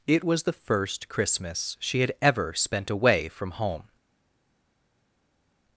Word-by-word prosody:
It 165 +4 +3
was 165 -1 +1
the 175 - -1
first 100 -7 -3
Christmas 90 -2 -1
she 130 - -1
had 130 +1 +1
ever 125 - +3
spent 100 +2 0
away 100 -5 +4
from 95 +2 -9
home. 95 -5 -6
105 Hz, 125 wpm, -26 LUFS, 95-145 Hz, -, away